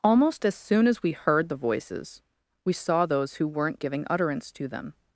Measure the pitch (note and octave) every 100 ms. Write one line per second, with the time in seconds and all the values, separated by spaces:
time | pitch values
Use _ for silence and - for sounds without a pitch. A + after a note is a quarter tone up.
0 | G#3+ A#3 D4+ - G#3 - - G#3+ A#3 A#3
1 | E3+ D3+ - D3+ E3 C#3 A#2+ A2 - F#2
2 | - - _ _ _ _ F#3 F3 - E3
3 | F3 C#3 C#3 - D#3 D3+ D3+ - C#3 C#3
4 | D3 F3 E3 C#3+ - - C3+ - - -
5 | _